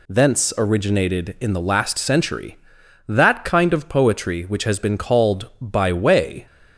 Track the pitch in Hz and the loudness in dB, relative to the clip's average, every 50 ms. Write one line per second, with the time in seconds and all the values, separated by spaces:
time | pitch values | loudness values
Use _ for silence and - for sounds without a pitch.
0 | _ - 95 117 139 143 117 - - - - - 113 101 107 107 98 101 101 98 | _ -2 2 2 4 4 2 0 -2 -2 -2 -2 0 2 0 0 2 0 0 2
1 | 95 90 92 90 85 92 - - 127 107 95 87 85 95 98 101 - - - - | 2 0 -2 -2 -4 -6 -10 -6 -4 -4 -2 -2 0 0 0 0 0 -2 -6 -6
2 | - - 135 165 165 - - 55 52 53 - _ _ - - _ _ - _ _ | -2 0 0 0 0 -2 -8 -10 -10 -14 -16 _ _ -20 -20 _ _ -20 _ _
3 | _ - 107 113 160 214 247 240 - - - 170 175 175 175 156 - - - 139 | _ -2 2 4 4 4 2 0 -4 0 2 2 2 2 0 -2 -4 -2 0 2
4 | 135 113 104 - - 95 87 85 87 92 104 98 - 117 104 - - 104 104 98 | 4 4 2 0 -4 -6 -6 -6 -6 -6 -6 -4 -2 -2 -2 -2 -2 -2 -2 -2
5 | - - 123 120 113 107 101 95 - - - _ 123 107 - 107 95 92 87 87 | -2 0 2 4 4 2 0 -2 -6 -14 -14 _ -12 -4 -2 0 0 0 0 0
6 | 98 143 190 143 80 - - - - _ _ _ - _ _ | 2 2 2 2 0 -2 -8 -16 -18 _ _ _ -20 _ _